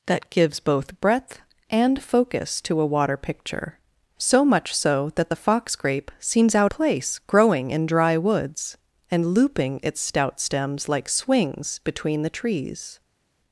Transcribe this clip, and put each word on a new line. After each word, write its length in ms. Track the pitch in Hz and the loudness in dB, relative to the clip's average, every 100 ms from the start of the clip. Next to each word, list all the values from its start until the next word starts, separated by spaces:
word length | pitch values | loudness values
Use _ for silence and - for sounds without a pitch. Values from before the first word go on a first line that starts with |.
| - | -2
that 220 | 180 - | -2 0
gives 300 | - 165 - | 2 2 2
both 400 | - 139 - - | 0 0 -2 -2
breadth 420 | 190 247 - - _ _ _ | 0 0 -4 -20 _ _ _
and 340 | 220 247 269 | 0 2 0
focus 580 | - 240 247 - - - | 2 2 2 -4 -6 -8
to 200 | - 160 | -2 0
a 40 | |
water 320 | 151 147 143 139 | 0 0 0 -2
picture, 640 | - - - - - - _ _ _ _ | -6 -10 -8 -8 -10 -14 _ _ _ _
so 260 | - 247 | 2 4
much 320 | 285 185 - | 6 2 0
so 360 | - 160 139 147 | -2 0 0 0
that 160 | - 165 | -2 -2
the 60 | |
Fox 400 | 165 - 226 - | -2 0 0 -2
Grape 360 | - 143 135 - - | -4 -2 -4 -6 -12
seems 360 | - 226 226 | -2 2 4
out 160 | 208 202 | 4 2
place 500 | - 311 147 - - - | 2 0 0 -4 -10 2
growing 440 | 202 220 156 127 | 4 4 2 -2
in 160 | 151 160 | -2 0
dry 300 | 165 165 165 | 2 2 2
woods 600 | 185 196 143 156 - - _ _ _ | 0 -2 -4 -8 -14 -16 _ _ _
and 160 | 175 170 | -2 2
looping 520 | 190 277 - 135 135 | 2 2 0 -4 -4
its 180 | 151 - | -6 -6
stout 400 | - 156 135 - | -4 -2 -2 -4
stems 480 | - 139 139 143 - | -4 -2 -2 -4 -4
like 200 | 147 - | -4 -2
swings 680 | - - 262 147 - - - | -4 0 0 0 -4 -10 -6
between 380 | - - 156 151 | -8 -4 -4 -2
the 80 | 156 | -4
trees. 680 | - 233 175 - - - - _ _ _ _ _ | -4 -4 -4 -6 -10 -16 -20 _ _ _ _ _